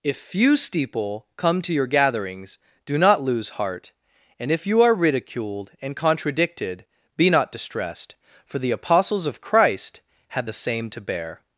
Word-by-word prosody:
If 140 Hz, -2 st, -2 dB
few 255 Hz, +10 st, +2 dB
steeple 115 Hz, -, +1 dB
come 175 Hz, +1 st, +1 dB
to 175 Hz, -1 st, -3 dB
your 140 Hz, -4 st, +1 dB
gatherings 110 Hz, -9 st, -1 dB, 0.3 s
do 145 Hz, +1 st, -2 dB
not 195 Hz, +1 st, +5 dB
lose 120 Hz, -5 st, -2 dB
heart, 95 Hz, -4 st, -7 dB, 0.5 s
and 125 Hz, +5 st, -4 dB
if 165 Hz, 0 st, -1 dB
you 220 Hz, +3 st, +4 dB
are 235 Hz, -1 st, +6 dB
ridiculed 120 Hz, -, -3 dB
and 135 Hz, +1 st, -8 dB
contradicted 160 Hz, -, -1 dB, 0.3 s
be -, -, +5 dB
not -, -, +3 dB
distressed, -, -, -6 dB, 0.3 s
for -, -, -8 dB
the 130 Hz, -2 st, -2 dB
Apostles 180 Hz, -, +2 dB
of 145 Hz, -, -7 dB
Christ 215 Hz, -, +2 dB, 0.3 s
had 125 Hz, -2 st, -5 dB
the 110 Hz, -, -8 dB
same 115 Hz, 0 st, +2 dB
to -, -, -8 dB
bear. 80 Hz, -5 st, -7 dB
140 Hz, 160 wpm, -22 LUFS, 110-170 Hz, 0.5 s, are